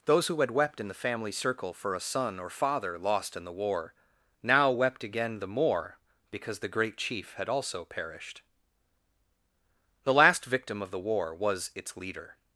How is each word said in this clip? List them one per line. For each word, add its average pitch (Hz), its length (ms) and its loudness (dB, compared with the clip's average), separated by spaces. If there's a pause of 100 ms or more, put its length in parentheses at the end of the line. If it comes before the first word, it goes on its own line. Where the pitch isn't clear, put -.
Those 151 220 4
who 160 140 -2
had 123 100 2
wept 147 280 0
in 104 80 -4
the 98 60 -8
family 113 380 -2
circle 98 420 -4
for 98 200 -4
a 92 60 -2
son 113 400 -4
or 90 100 -8
father 113 480 -2
lost 98 400 -2
in 87 80 -10
the 87 60 2
war, 92 420 2 (480)
now 135 300 6
wept 127 320 2
again 113 360 -4
the 98 80 -6
more 107 520 0 (320)
because 107 280 -8
the 107 80 -6
great 110 300 -2
chief - 360 -6
had 95 160 -4
also 113 360 -4
perished. - 560 -10 (1600)
The 135 100 2
last 156 320 8
victim 120 360 -2
of 95 80 -4
the 95 100 -4
war 92 360 -2
was 95 400 0
its - 200 -12
leader. 90 420 -12 (180)